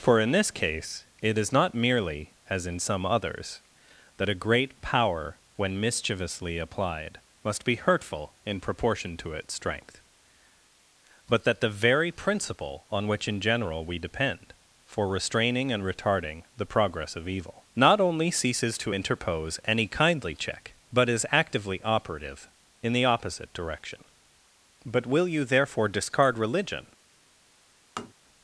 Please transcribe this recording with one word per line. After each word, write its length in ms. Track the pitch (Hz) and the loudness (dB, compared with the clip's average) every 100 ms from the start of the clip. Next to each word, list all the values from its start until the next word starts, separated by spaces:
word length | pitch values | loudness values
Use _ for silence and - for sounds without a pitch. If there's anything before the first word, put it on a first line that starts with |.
For 180 | - 113 | 6 6
in 120 | 110 | 6
this 180 | 180 208 | 2 0
case 560 | - 87 78 - - - _ | -2 -2 -2 -8 -14 -16 _
it 160 | 107 107 | 0 0
is 140 | 104 | 4
not 240 | 135 180 | 4 4
merely, 580 | 120 120 123 87 73 76 _ - | 2 2 2 0 -6 -10 _ -6
as 160 | 95 | -4
in 140 | 87 87 | -2 -4
some 260 | - 98 | -2 -2
others, 560 | 92 113 82 - - - _ _ - - - - | 2 0 0 -8 -12 -14 _ _ -20 -20 -20 -4
that 160 | 98 | -2
a 120 | 92 | -2
great 360 | 107 120 131 - | 2 2 2 -6
power, 560 | - 131 110 82 76 - _ - | 0 2 2 0 -6 -12 _ -2
when 220 | 95 95 | -2 2
mischievously 800 | 110 - - 98 87 - 87 85 | 0 0 -2 -4 -4 -6 -6 -6
applied, 640 | 82 - 92 80 80 - _ _ | -6 -4 -4 -4 -10 -16 _ _
must 200 | 107 104 | -4 -2
be 120 | - | -2
hurtful 580 | 123 - 180 - 76 76 _ | 0 2 2 -2 -8 -10 _
in 180 | - 98 | -6 -4
proportion 540 | - 95 98 90 92 85 | -4 0 0 0 -4 -8
to 160 | 82 | -8
its 200 | 78 - | -10 -10
strength; 480 | - - 78 - - _ _ _ _ _ _ _ _ _ _ _ - - | -6 -6 -6 -12 -20 _ _ _ _ _ _ _ _ _ _ _ -20 0
but 140 | 113 | 2
that 180 | - 117 | 2 2
the 80 | 113 | -2
very 420 | 101 117 139 170 | 2 4 4 0
principle 760 | - - 202 - - 71 69 _ | -2 -2 -2 -4 -8 -10 -10 _
on 160 | 101 | -4
which 220 | 104 107 - | 0 -2 -2
in 140 | 104 | 0
general 440 | 104 117 98 80 | 0 0 -2 -4
we 140 | 80 87 | -6 -6
depend 560 | 90 - 135 82 - - _ _ - | -8 -2 -2 -2 -14 -20 _ _ -8
for 200 | - 101 | -2 0
restraining 640 | 95 - 117 117 123 135 | 0 0 2 2 0 -2
and 120 | 110 | -2
retarding 600 | 95 - 107 98 80 80 - - | -4 -2 0 0 -2 -10 -16 -10
the 80 | |
progress 500 | 101 117 101 82 - | -2 0 0 -2 -8
of 120 | 85 85 | -8 -6
evil, 400 | 95 87 - _ | -6 -6 -18 _
not 260 | - 139 208 | 4 4 6
only 300 | 185 160 170 | 2 2 0
ceases 480 | - 127 117 117 - | 0 -2 0 -2 -2
to 160 | - | -4
interpose 680 | 98 - - - 82 80 - | -2 -2 -2 -2 -2 -4 -6
any 240 | - 113 107 | -2 0 0
kindly 460 | - 156 160 95 | 2 2 2 -4
check, 400 | 73 - - - - _ | -6 -8 -8 -16 -20 _
but 160 | 120 120 | 2 4
is 180 | 117 - | 2 2
actively 500 | 147 160 123 101 95 | 2 2 -2 -2 -4
operative 680 | 107 110 - 78 73 69 - _ _ _ | 2 0 0 -10 -10 -12 -20 _ _ _
in 100 | 117 | 0
the 120 | 123 | 2
opposite 480 | 127 117 95 - - | 4 2 -2 -8 -10
direction. 520 | - 82 76 - - - _ _ _ _ _ _ _ | -8 -8 -8 -10 -16 -20 _ _ _ _ _ _ _
But 220 | - 120 120 | -2 -2 2
will 200 | 147 180 | 2 2
you 160 | 160 | 0
therefore 460 | 123 131 139 - 107 | 4 4 4 2 2
discard 500 | 101 - - 135 120 | 0 0 4 4 4
Religion 480 | 110 165 202 69 - _ _ _ _ _ _ _ _ _ _ - - _ _ _ | 0 0 -2 -8 -10 _ _ _ _ _ _ _ _ _ _ -12 -12 _ _ _